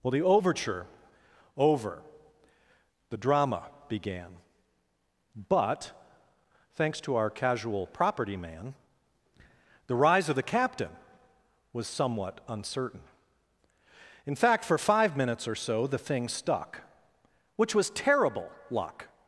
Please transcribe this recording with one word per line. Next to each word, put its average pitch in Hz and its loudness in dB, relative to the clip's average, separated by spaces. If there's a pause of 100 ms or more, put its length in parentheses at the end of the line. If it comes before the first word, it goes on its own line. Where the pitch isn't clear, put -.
Well, 127 0
the 139 0
overture 180 2 (680)
over, 135 2 (1080)
the 113 -8
drama 131 2 (200)
began, 90 -6 (960)
But, 113 0 (840)
thanks 156 -2
to 139 -2
our 110 2
casual 113 -2
property 123 -2
man, 87 -12 (1120)
The 127 0
rise 160 4
of 135 0
the 135 0
captain 135 -2 (840)
Was 117 -8
somewhat 113 -4
uncertain. 117 -8 (1200)
In 143 -4
fact, 233 4
for 160 2
five 208 4
minutes 123 -2
or 110 -4
so 117 -2
the 135 -2
thing 120 -4
stuck - -4 (720)
Which 220 0
was 196 2
terrible 143 0 (200)
luck! 98 -6 (180)